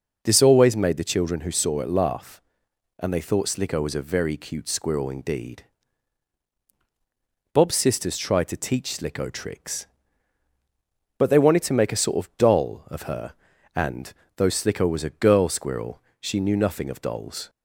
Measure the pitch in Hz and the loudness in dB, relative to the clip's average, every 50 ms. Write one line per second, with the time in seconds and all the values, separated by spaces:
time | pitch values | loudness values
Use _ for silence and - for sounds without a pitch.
0 | _ _ _ _ _ 113 107 - 135 135 135 127 127 123 110 110 98 87 80 73 | _ _ _ _ _ 2 4 6 8 8 8 8 8 6 4 2 0 0 0 -2
1 | 80 - - 95 87 80 87 78 78 90 82 - - 87 76 71 64 62 87 95 | -4 -4 -2 -2 -2 -2 -4 -4 -6 -6 -4 -2 -2 -2 -4 -4 -4 -2 0 0
2 | 90 73 58 - - - - - _ _ _ _ _ _ _ _ _ _ _ - | 0 0 -2 -6 -12 -18 -20 -20 _ _ _ _ _ _ _ _ _ _ _ -8
3 | - 92 90 85 82 - 107 98 - - - - 98 92 - 78 76 76 71 73 | -6 -4 -4 -4 -2 0 -2 -2 0 -2 -4 -6 -4 -4 -2 -4 -4 -4 -6 -8
4 | 69 73 90 90 85 78 76 71 - - 82 76 - - - - - 80 78 71 | -6 -2 -2 -2 -2 -2 -4 -6 -8 -10 -10 -10 -8 -8 -8 -6 -4 -4 -4 -4
5 | 67 67 67 67 67 - 76 62 60 62 60 - - _ _ _ _ _ _ _ | -4 -6 -8 -8 -6 -6 -6 -6 -8 -12 -16 -18 -20 _ _ _ _ _ _ _
6 | _ _ _ _ _ _ _ _ _ _ _ _ _ _ _ _ _ _ _ _ | _ _ _ _ _ _ _ _ _ _ _ _ _ _ _ _ _ _ _ _
7 | _ _ _ _ _ _ _ _ _ _ _ 143 170 175 - - - 131 120 - | _ _ _ _ _ _ _ _ _ _ _ 4 4 4 2 0 0 0 0 0
8 | - 90 - - - - 104 90 85 - 87 - - - 127 131 135 - - - | -4 -6 -6 -6 -2 0 0 0 2 -2 -6 -8 -4 -4 -4 -4 -2 -8 -10 -8
9 | 82 73 - - 69 64 - - - - - _ _ - - - - _ _ _ | -8 -8 -6 -6 -8 -8 -8 -10 -12 -12 -14 _ _ -12 -10 -10 -12 _ _ _
10 | _ _ _ _ _ _ _ _ _ _ _ _ _ _ _ _ _ _ _ _ | _ _ _ _ _ _ _ _ _ _ _ _ _ _ _ _ _ _ _ _
11 | _ _ _ _ 143 123 139 147 139 151 160 175 - - 139 117 107 - - - | _ _ _ _ 2 4 6 6 6 6 4 4 0 2 2 2 2 2 0 -2
12 | - - - - 90 _ _ - 117 117 104 82 67 58 53 - - - - 80 | -2 -2 -2 -4 -6 _ _ 4 4 6 6 4 2 -2 -8 -14 -14 -14 -14 -12
13 | - - 71 58 57 60 - _ _ _ _ _ _ _ _ - 82 67 60 60 | -8 -8 -8 -8 -8 -12 -16 _ _ _ _ _ _ _ _ -4 -2 -2 -4 -8
14 | 64 - - _ _ _ _ - 98 92 - - - 107 101 - 98 87 82 78 | -14 -16 -18 _ _ _ _ 0 0 0 0 0 -2 -2 0 2 0 0 0 -2
15 | 76 73 _ _ - 110 104 101 92 80 - - - 69 64 58 57 60 - _ | -4 -6 _ _ 6 6 6 6 4 2 -2 -6 -6 -6 -6 -6 -8 -10 -12 _
16 | _ _ _ _ - - - 101 95 101 104 101 104 95 - - 73 67 65 - | _ _ _ _ -10 -4 -4 -2 0 0 0 2 0 -2 -2 -4 -8 -8 -8 -8
17 | - 62 57 57 53 55 - - - - _ _ | -8 -8 -6 -6 -10 -12 -12 -14 -14 -14 _ _